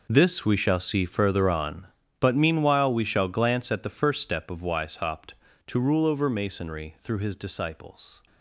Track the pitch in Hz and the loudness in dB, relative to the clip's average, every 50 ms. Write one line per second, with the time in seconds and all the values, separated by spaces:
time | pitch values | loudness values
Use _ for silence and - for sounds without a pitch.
0 | _ - 113 135 175 180 - - - 107 104 95 - 104 92 90 - - - 98 | _ 4 6 6 6 6 2 0 2 2 2 2 2 2 0 0 0 -2 0 0
1 | 92 87 - - 104 98 92 98 95 92 87 80 76 76 82 85 95 - _ _ | -2 0 0 2 2 2 4 4 2 2 2 0 -2 -4 -8 -10 -16 -20 _ _
2 | _ _ _ _ - 127 120 143 156 160 165 160 151 147 143 139 139 135 120 117 | _ _ _ _ 0 2 4 4 2 2 2 2 2 2 2 2 2 2 0 0
3 | 110 - - 104 95 92 90 110 117 120 123 123 120 - 117 101 - 101 - - | -2 0 0 0 0 0 0 0 2 2 0 -2 -2 -4 -6 -4 -4 -10 -4 0
4 | - 147 135 - - - 87 80 - - 90 85 87 87 85 80 80 80 - - | 0 0 0 -2 -6 -6 -6 -6 -6 -8 -10 -6 -4 -4 -2 -2 -4 -6 -8 -6
5 | 85 80 78 - - - - _ _ _ _ _ _ - - 127 123 139 151 160 | -6 -6 -6 -8 -12 -20 -20 _ _ _ _ _ _ -4 -2 0 0 2 2 2
6 | 160 156 151 139 143 139 120 104 101 98 - - 87 80 80 78 78 78 - _ | 2 0 0 0 0 0 0 -2 -2 -4 -4 -6 -8 -8 -8 -8 -10 -12 -16 _
7 | _ - 113 98 104 104 92 - - 98 - - 90 82 80 _ - 87 - - | _ -4 -4 -2 -2 -4 -6 -6 -8 -8 -6 -6 -6 -6 -8 _ -18 -20 -18 -18
8 | - - - - _ _ _ _ | -20 -20 -20 -20 _ _ _ _